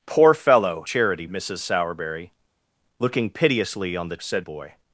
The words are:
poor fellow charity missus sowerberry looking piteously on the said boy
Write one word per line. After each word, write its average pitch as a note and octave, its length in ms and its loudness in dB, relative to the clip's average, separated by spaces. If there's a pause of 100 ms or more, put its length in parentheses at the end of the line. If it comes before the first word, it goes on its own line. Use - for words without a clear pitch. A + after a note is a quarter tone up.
poor D#3 260 6
fellow G2 520 4
charity F#2+ 480 -2
missus F#2 320 -8
sowerberry E2+ 680 -4 (680)
looking A#2+ 320 -2
piteously G#2 680 -2
on F2 120 -6
the E2 120 -8
said F#2+ 260 -6
boy D2 340 -14 (200)